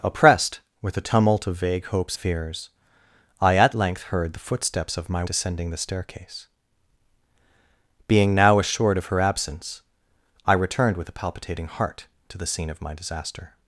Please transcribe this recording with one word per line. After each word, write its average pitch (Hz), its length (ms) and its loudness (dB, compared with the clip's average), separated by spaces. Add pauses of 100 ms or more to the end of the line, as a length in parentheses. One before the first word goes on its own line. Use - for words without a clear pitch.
Oppressed - 580 4 (200)
with 98 160 -4
a 95 40 -4
tumult 107 440 4
of 90 120 -4
vague 90 280 -2
hopes - 320 -4
fears, 82 520 -6 (720)
I 92 160 6
at 120 160 6
length 95 300 -2
heard 85 300 -4
the - 60 -14
footsteps - 580 -6
of 85 120 -8
my 87 160 -2
descending 87 460 -4
the 80 80 -6
staircase. - 720 -10 (1600)
Being 101 260 4
now 101 260 8
assured 98 380 2
of 90 100 -4
her 92 120 0
absence, 92 600 -2 (640)
I 101 80 4
returned 95 440 0
with 82 100 -8
a - 60 -18
palpitating 85 540 -8
heart - 400 -8 (220)
to - 80 -16
the 87 80 -8
scene 80 240 -6
of 76 120 -10
my 76 120 -8
disaster. 80 600 -12 (140)